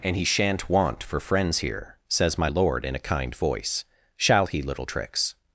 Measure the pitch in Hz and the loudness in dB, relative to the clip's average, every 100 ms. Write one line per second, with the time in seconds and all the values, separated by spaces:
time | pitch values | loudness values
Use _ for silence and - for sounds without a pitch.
0 | 95 92 85 - 101 95 - 92 82 - | 0 0 0 2 0 0 2 2 2 -2
1 | - 71 - 95 90 82 67 - - - | -6 -6 0 0 2 0 -2 -6 -12 -20
2 | _ - 85 - 78 80 92 62 65 65 | _ 0 2 2 0 4 2 2 -4 -6
3 | - 73 64 - 78 57 - - - _ | -2 -2 -2 -2 -2 -2 -4 -6 -8 _
4 | _ _ - 107 92 80 67 67 64 - | _ _ 4 4 4 -2 -4 -6 -6 -6
5 | 50 - - - _ | -6 -4 -4 -6 _